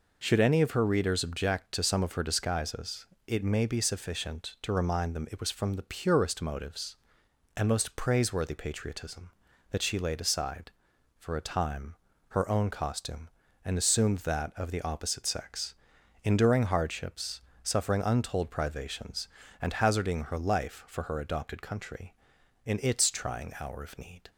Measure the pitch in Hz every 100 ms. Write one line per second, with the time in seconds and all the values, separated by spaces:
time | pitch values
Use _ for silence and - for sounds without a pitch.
0 | _ _ - 110 113 160 156 123 107 101
1 | 95 90 85 87 95 95 _ - 87 95
2 | 90 - 80 - - 85 76 - 87 -
3 | - _ - 110 98 107 113 117 - 98
4 | - 85 82 80 - - - 95 87 87
5 | 85 82 78 - 87 - 101 95 - -
6 | - 135 90 - 80 71 69 - - -
7 | _ _ _ _ _ - 107 113 - -
8 | - 123 117 92 80 73 78 - 76 -
9 | 82 - 90 _ _ _ _ 95 - 98
10 | 87 80 87 - 71 73 - _ _ _
11 | _ _ - 80 - 98 78 73 71 -
12 | _ _ _ 95 - 107 104 - 73 -
13 | - 73 80 _ _ _ 90 90 - -
14 | 107 95 - 78 78 - 87 87 82 78
15 | - - - - - - - - _ _
16 | _ _ 104 104 113 127 104 90 80 -
17 | 87 - - - - - - 104 - 98
18 | 98 120 113 95 85 - 76 76 67 -
19 | - - - - - - 90 - 110 107
20 | 95 82 76 82 87 98 65 - - -
21 | 82 78 73 80 69 85 - 107 - -
22 | 90 _ _ _ _ _ - 104 131 117
23 | - - - 60 - - 69 - 73 -
24 | - 90 -